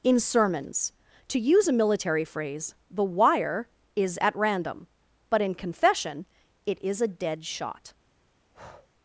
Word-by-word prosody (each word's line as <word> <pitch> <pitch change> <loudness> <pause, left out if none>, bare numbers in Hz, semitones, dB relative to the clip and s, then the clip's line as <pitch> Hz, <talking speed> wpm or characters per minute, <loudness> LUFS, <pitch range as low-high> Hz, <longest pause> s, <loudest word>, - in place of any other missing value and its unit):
In 255 -1 +6
sermons, 205 - +1 0.3
to 265 - 0
use 345 - +5
a 300 - +3
military 200 -9 +2
phrase, 155 0 -7 0.2
the 200 +3 -1
wire 200 +3 +3 0.3
is 190 -3 0
at 210 - +3
random, 205 -4 -1 0.4
but 220 -2 +3
in 195 -2 0
confession 195 - 0 0.4
it 200 -2 -3
is 200 +3 -3
a 235 - +3
dead 165 -5 -6
shot. - - -8
200 Hz, 135 wpm, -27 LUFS, 170-225 Hz, 0.4 s, In